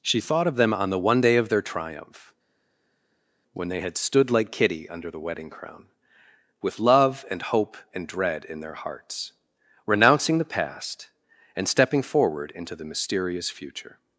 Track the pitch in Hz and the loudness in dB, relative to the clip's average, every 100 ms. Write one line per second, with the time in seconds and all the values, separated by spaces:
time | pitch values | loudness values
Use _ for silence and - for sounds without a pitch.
0 | - 113 - 160 170 123 113 104 98 95 | -2 -4 0 0 2 2 2 2 0 2
1 | 95 123 120 120 113 104 - 87 80 76 | 4 4 6 4 4 0 0 -6 -6 -10
2 | - - - _ _ _ _ _ _ _ | -16 -20 -20 _ _ _ _ _ _ _
3 | _ _ _ _ _ - 90 90 87 - | _ _ _ _ _ -8 -6 -4 -6 -6
4 | - 139 127 120 107 - 110 80 78 85 | 0 2 4 2 0 0 0 0 -10 -12
5 | 82 80 82 82 78 - 80 78 _ _ | -10 -8 -8 -8 -12 -14 -16 -18 _ _
6 | _ _ _ _ _ _ 95 - 113 131 | _ _ _ _ _ _ -6 0 4 6
7 | 135 131 - 90 - 113 104 - - 92 | 6 0 -8 -8 0 0 0 -8 -12 -10
8 | 82 90 92 76 - 78 78 73 78 71 | -8 -2 -2 -2 -8 -12 -10 -10 -10 -10
9 | _ - - _ _ _ _ _ - 104 | _ -14 -14 _ _ _ _ _ 0 6
10 | 117 147 - 160 160 - 73 - - - | 8 6 2 0 0 -4 -4 -8 -14 -14
11 | - _ _ _ _ - 95 - 127 143 | -18 _ _ _ _ -6 -2 2 2 2
12 | 131 151 107 76 73 90 85 80 78 80 | 0 2 2 0 -10 -10 -12 -10 -10 -8
13 | - 95 90 87 - - 69 - - - | -4 -2 -2 -4 -8 -10 -14 -14 -18 -20
14 | _ | _